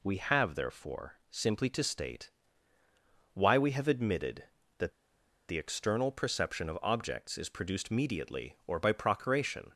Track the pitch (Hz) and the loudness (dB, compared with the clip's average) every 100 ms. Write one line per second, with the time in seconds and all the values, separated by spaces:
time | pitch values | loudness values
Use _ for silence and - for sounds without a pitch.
0 | 98 98 - 143 107 67 64 - 73 64 | -2 -4 2 2 2 0 -4 -6 -10 -8
1 | - - _ - 117 107 131 - - - | -10 -16 _ -2 0 2 0 0 -4 -4
2 | 65 58 - _ _ _ _ _ _ _ | -6 -8 -16 _ _ _ _ _ _ _
3 | _ _ _ 95 98 131 143 135 147 127 | _ _ _ 4 6 6 4 2 0 2
4 | 113 85 67 58 - _ _ _ 85 _ | 2 2 -2 -6 -18 _ _ _ -6 _
5 | _ _ _ _ - 80 - - 107 110 | _ _ _ _ -6 -6 -4 -2 0 2
6 | 135 131 - - 82 - 82 80 101 117 | 0 0 -4 0 -2 -2 -4 -2 0 0
7 | - 60 - - 90 - 92 95 - 113 | 0 -6 -6 -8 -8 -6 -2 -2 0 0
8 | 143 82 - 65 60 - - 85 107 107 | 0 -2 -4 -6 -8 -12 -4 2 2 4
9 | 110 98 - 139 135 - - | 2 2 2 0 0 -6 -10